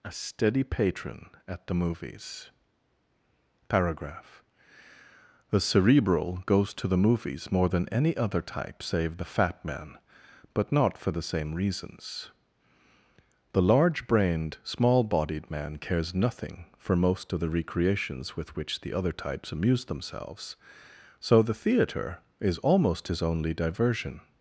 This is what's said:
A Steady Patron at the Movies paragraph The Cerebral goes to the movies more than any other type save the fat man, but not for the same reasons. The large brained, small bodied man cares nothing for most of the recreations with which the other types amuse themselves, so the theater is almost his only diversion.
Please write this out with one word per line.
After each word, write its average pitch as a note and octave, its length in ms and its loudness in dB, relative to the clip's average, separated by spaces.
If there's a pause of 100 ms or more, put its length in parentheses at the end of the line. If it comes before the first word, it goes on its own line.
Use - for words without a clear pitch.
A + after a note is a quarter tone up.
A F2+ 80 -10
Steady A#2+ 520 0
Patron - 640 -4 (180)
at F#2 200 -10
the - 80 -2
Movies E2+ 760 -4 (1160)
paragraph D#2+ 720 -2 (1080)
The G2+ 100 4
Cerebral F#2 880 4
goes G2+ 260 2
to - 160 -6
the F#2 80 4
movies G2 560 0
more F#2 160 4
than F2 220 0
any C#3+ 260 0
other G2 240 0
type - 420 -10
save E2 360 -2
the - 80 -6
fat - 360 0
man, D2+ 360 -10 (560)
but - 180 -2
not C#3 240 2
for - 160 -4
the E2 100 -4
same D#2 320 -4
reasons. - 760 -6 (1200)
The G2 80 4
large C3+ 460 4
brained, E2+ 560 2
small B2 400 4
bodied D#2 480 0
man D2+ 280 -6
cares E2+ 360 -2
nothing - 520 -4 (100)
for - 180 0
most F2+ 380 2
of E2 80 -2
the E2 80 0
recreations E2+ 880 -2
with - 180 -10
which - 240 -6
the - 140 -10
other F2+ 200 -2
types - 380 -8
amuse A#2 360 0
themselves, - 680 -10 (640)
so A2+ 240 6
the A2+ 100 0
theater E3+ 680 -2 (180)
is F2+ 200 0
almost C#3+ 500 2
his E2+ 160 -2
only D#2+ 320 0
diversion. F2+ 680 -2 (200)